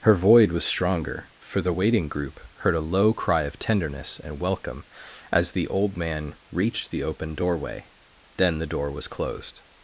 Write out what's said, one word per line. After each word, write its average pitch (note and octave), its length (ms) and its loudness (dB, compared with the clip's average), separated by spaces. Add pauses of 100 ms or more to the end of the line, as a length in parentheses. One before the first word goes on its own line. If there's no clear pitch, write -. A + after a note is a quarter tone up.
Her G#2+ 140 6
void G2 360 6
was E2+ 140 -2
stronger, E2+ 600 -2 (120)
for - 220 -4
the F2+ 100 0
waiting F#2 380 2
group C#2+ 320 -6 (200)
heard F2+ 140 2
a E2 60 0
low F#2 320 2
cry E2 300 2
of D2 180 -6
tenderness D#2 640 -2
and D2 160 -8
welcome E2 460 -4 (440)
as F2 220 0
the F2 160 -2
old F#2+ 300 0
man D#2 380 -4 (180)
reached G2+ 360 0
the D2+ 140 -4
open D#2 320 -4
doorway. D2 520 -2 (500)
Then F2 220 2
the D#2+ 60 -2
door D2 260 -2
was C#2+ 180 -6
closed. - 500 -6 (240)